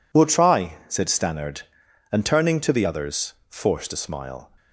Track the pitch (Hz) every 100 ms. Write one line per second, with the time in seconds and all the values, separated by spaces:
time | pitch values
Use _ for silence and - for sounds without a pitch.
0 | _ 151 156 - 175 135 87 82 - -
1 | 90 - 90 78 73 71 - _ _ _
2 | _ 107 - 156 165 160 151 123 95 78
3 | 73 - - _ _ - 110 78 - 78
4 | - 73 67 64 - _ _